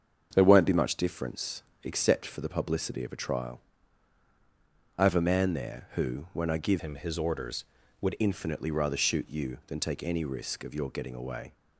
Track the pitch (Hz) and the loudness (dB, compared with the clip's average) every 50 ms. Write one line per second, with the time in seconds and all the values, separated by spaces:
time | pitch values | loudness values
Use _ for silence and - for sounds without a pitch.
0 | _ _ _ _ _ _ - 98 95 92 98 98 82 98 87 87 67 - - - | _ _ _ _ _ _ 4 6 10 10 10 10 10 6 4 2 2 2 0 -2
1 | 85 87 - - - 62 - - - - - - _ _ _ _ - - - - | -2 -4 -2 -4 -8 -8 -6 -6 -8 -8 -8 -10 _ _ _ _ -10 -4 -2 2
2 | - - - - - - - - 69 76 - 82 - - 80 80 - - - - | 4 4 4 2 0 -10 -8 -6 -6 -4 -4 -4 -2 0 -2 -2 -2 -4 -4 -6
3 | 62 - - - - - 67 62 62 60 60 - _ _ _ _ _ _ _ _ | -6 -6 -8 -8 -4 -2 -2 -2 -2 -6 -10 -14 _ _ _ _ _ _ _ _
4 | _ _ _ _ _ _ _ _ _ _ _ _ _ _ _ _ _ _ _ - | _ _ _ _ _ _ _ _ _ _ _ _ _ _ _ _ _ _ _ 2
5 | 95 98 85 87 85 87 90 92 95 95 85 69 60 55 55 62 - - - - | 2 4 4 4 2 4 2 2 2 2 0 -2 -4 -6 -8 -12 -16 -6 -2 -2
6 | 76 64 62 69 76 90 - 80 85 82 80 80 78 104 98 82 - 78 73 71 | -2 0 -2 -6 -8 -8 -4 -4 -2 0 -2 -2 2 0 0 0 0 -8 -10 -6
7 | - 85 78 82 78 82 80 - 64 60 - - - _ _ _ _ _ _ _ | -6 -4 -4 -2 -2 -2 -2 -4 -6 -8 -8 -10 -12 _ _ _ _ _ _ _
8 | - 92 87 - 107 101 92 - - 82 78 - - 80 76 76 76 73 67 - | -2 -2 0 2 0 0 0 0 -4 -4 -4 -2 -4 -2 0 0 0 0 0 0
9 | - - - 78 - - 71 76 71 64 64 65 _ - 76 78 - 82 73 - | 0 0 0 -2 -4 -4 -6 -4 -4 -4 -6 -10 _ -10 -6 -4 -2 -4 -4 -4
10 | - 85 85 82 80 69 65 62 - - - - - 65 64 73 71 67 - - | -4 -2 -2 -2 -2 -4 -6 -6 -6 -8 -8 -8 -8 -8 -6 -6 -6 -4 -6 -8
11 | 62 64 62 62 62 64 62 57 58 - _ _ _ _ _ | -8 -8 -8 -8 -8 -8 -8 -8 -10 -14 _ _ _ _ _